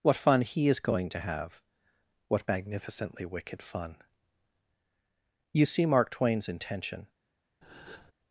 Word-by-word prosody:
What 145 Hz, -3 st, +5 dB
fun 135 Hz, -3 st, +5 dB
he 145 Hz, +4 st, -1 dB
is 140 Hz, -, +6 dB
going 90 Hz, -1 st, -1 dB
to -, -, -6 dB
have, -, -, -7 dB, 0.7 s
what -, -, -1 dB
magnificently 100 Hz, +1 st, -2 dB
wicked -, -, -10 dB
fun! 80 Hz, -2 st, -9 dB, 1.6 s
You 150 Hz, -1 st, +7 dB
see 165 Hz, +4 st, +6 dB
Mark 130 Hz, -7 st, +4 dB
Twain's 115 Hz, -5 st, 0 dB
intention. 85 Hz, -1 st, -7 dB
120 Hz, 115 wpm, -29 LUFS, 95-145 Hz, 1.6 s, You